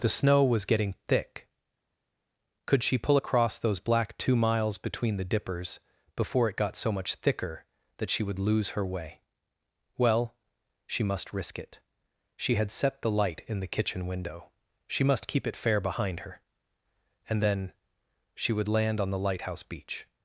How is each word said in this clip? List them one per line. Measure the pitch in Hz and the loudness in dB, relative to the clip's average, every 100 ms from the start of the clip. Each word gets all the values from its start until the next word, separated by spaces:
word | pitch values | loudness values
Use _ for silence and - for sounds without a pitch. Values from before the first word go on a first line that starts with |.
The | 113 | 2
snow | - 139 143 | 4 6 6
was | 135 113 | 6 2
getting | - 107 101 - - | 2 2 2 -4 -2
thick. | 123 - - _ _ _ _ _ _ _ _ _ _ _ _ - | -2 -2 -18 _ _ _ _ _ _ _ _ _ _ _ _ 0
Could | 131 | 0
she | - 127 | 2 0
pull | - | 2
across | 143 - 123 117 - | 2 4 2 2 0
those | 113 98 | -2 -2
black | - 117 113 - | 0 0 0 -2
two | - | 0
miles | 123 113 113 110 104 | 2 2 2 0 -2
between | 113 - 117 98 | -6 -2 -2 -2
the | |
Dippers | 92 107 - 87 90 - _ _ _ - | 0 -2 -2 -6 -6 -8 _ _ _ -6
before | 107 127 113 | 0 2 0
it | - | 0
got | 101 - | -2 0
so | 113 | 0
much | 98 92 - | -2 -4 -2
thicker | - - 87 80 _ _ _ - | 0 0 -6 -8 _ _ _ -8
that | 104 | -4
she | - | -2
would | 101 95 | -2 0
lose | 101 110 101 | 2 2 0
her | - 95 | -4 -4
way? | 92 78 - _ _ _ _ _ _ _ - | -4 -8 -14 _ _ _ _ _ _ _ 2
Well, | 120 113 120 _ _ _ _ _ - | 4 4 0 _ _ _ _ _ -10
she | - | -2
must | 101 98 - | 0 0 -2
risk | 98 - - | -2 -4 -6
it. | 80 - _ _ _ _ _ - | -12 -18 _ _ _ _ _ -8
She | - 107 | 0 0
had | 104 | 2
set | - 139 - | 2 0 0
the | 113 | 0
light | 104 101 80 - | 2 0 -2 -6
in | 101 | -4
the | 92 | -2
kitchen | - - 92 90 | -2 -2 -2 -4
window; | 92 85 85 - _ _ _ _ | -4 -6 -10 -16 _ _ _ _
she | - | 0
must | 139 131 - | 2 2 0
keep | 131 98 | -2 -4
it | - | -2
fair | 117 104 | 0 0
behind | 92 - 101 87 | 0 -2 -4 -4
her | 92 - _ _ _ _ _ _ _ _ - | -10 -16 _ _ _ _ _ _ _ _ -2
and | 110 | 2
then | 104 98 95 _ _ _ _ _ _ | 2 0 -4 _ _ _ _ _ _
she | - - | -6 0
would | 107 104 | 0 2
land | 110 110 110 | 2 2 0
on | 98 | 0
the | 95 | 0
lighthouse | 98 95 - 85 | 0 -2 -4 -6
beach. | - 80 - - - _ | -8 -12 -10 -12 -12 _